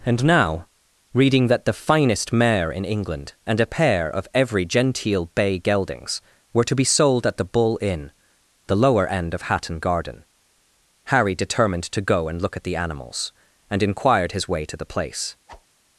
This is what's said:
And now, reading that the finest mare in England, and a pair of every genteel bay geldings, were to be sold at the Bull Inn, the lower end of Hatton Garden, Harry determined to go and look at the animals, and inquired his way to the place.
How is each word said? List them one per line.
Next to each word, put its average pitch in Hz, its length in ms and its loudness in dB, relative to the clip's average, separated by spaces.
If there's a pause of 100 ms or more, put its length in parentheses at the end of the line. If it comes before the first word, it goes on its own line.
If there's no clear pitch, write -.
And 120 180 2
now, 107 420 2 (480)
reading 131 340 4
that 117 180 2
the 107 120 0
finest 143 560 2
mare 113 380 2
in 92 140 -6
England, 87 480 -6 (120)
and 107 140 0
a 113 80 2
pair 95 420 0
of - 240 -6
every 110 320 2
genteel 107 680 0
bay 98 240 0
geldings, 87 640 -2 (320)
were 117 100 2
to 131 120 0
be 131 80 2
sold 127 440 2
at 104 100 -2
the 92 80 -2
Bull 113 360 0
Inn, 82 300 -4 (540)
the 98 100 0
lower 110 300 4
end 87 300 -4
of - 80 -8
Hatton 87 340 -4
Garden, 82 460 -4 (840)
Harry 107 300 2
determined 95 480 0
to - 180 -6
go 87 280 0
and 85 120 -6
look 98 160 -4
at 90 60 -12
the 90 120 -4
animals, 76 560 -6 (380)
and 101 140 0
inquired 101 480 2
his 92 160 -6
way 80 180 -2
to - 120 -12
the 76 100 -10
place. - 480 -8 (640)